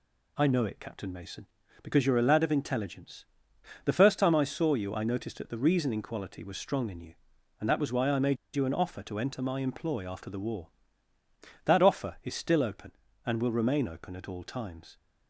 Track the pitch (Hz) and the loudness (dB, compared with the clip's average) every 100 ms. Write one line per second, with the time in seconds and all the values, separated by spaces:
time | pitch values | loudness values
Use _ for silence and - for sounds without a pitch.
0 | _ _ _ - 147 123 107 - - - | _ _ _ 0 2 4 0 -4 -14 -8
1 | 95 90 90 - - _ _ - - 147 | -8 -8 -10 -14 -16 _ _ -18 2 4
2 | 127 123 120 151 151 147 139 127 101 - | 4 4 6 4 4 0 0 -4 -4 -10
3 | 135 - - _ _ _ - - - - | -18 -20 -20 _ _ _ -20 -6 -4 6
4 | 202 202 180 160 139 - 160 131 98 110 | 6 6 4 4 2 0 2 2 0 -2
5 | 113 123 113 - - 113 139 185 143 107 | 0 -2 -4 -10 -8 0 2 4 0 -2
6 | - 110 98 - 95 95 - 139 117 87 | -4 -6 -6 -8 -10 -10 -4 -2 -2 -6
7 | 85 - _ _ _ _ 107 151 139 123 | -12 -18 _ _ _ _ 0 0 0 0
8 | 135 139 139 135 _ 139 131 143 175 - | 2 2 2 0 _ -2 0 0 -2 -4
9 | 101 104 131 135 131 131 131 - 165 127 | -6 -4 -4 -4 -4 -2 -4 -4 -4 -4
10 | 92 92 - 98 107 104 82 _ _ _ | -4 -8 -8 -6 -4 -6 -10 _ _ _
11 | _ _ _ _ - - - 180 185 - | _ _ _ _ -20 -8 2 6 6 4
12 | 92 - 127 - - 165 117 - 117 _ | -10 -8 -10 -8 0 2 2 -4 -16 _
13 | _ _ - 113 120 117 113 147 101 82 | _ _ -4 0 0 2 0 0 -2 -6
14 | - 92 92 90 87 127 104 82 - - | -10 -10 -8 -10 -8 -8 -8 -12 -18 -20
15 | _ _ | _ _